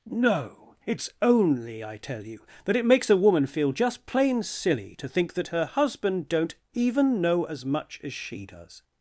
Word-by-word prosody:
No! 240 +1 -1
It's - - -3
only, 135 - +3
I 110 0 -11
tell 110 -1 -10
you, 110 -1 -14 0.2
that 200 - +1
it 240 -1 +1
makes 250 -2 +5
a 205 - +8
woman 185 -7 +5
feel 140 +1 -1
just 245 - -2
plain 260 -2 +2
silly 145 - -2
to 140 - -9
think 170 +6 -2
that 180 - -4
her 165 -1 -1
husband 200 - -1
don't 165 0 -1 0.2
even 245 -2 +2
know 170 -1 +2
as 150 -5 -9
much 150 +3 -4
as 145 -2 -8
she 100 - -9
does. 85 -3 -20
170 Hz, 185 wpm, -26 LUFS, -, 0.2 s, a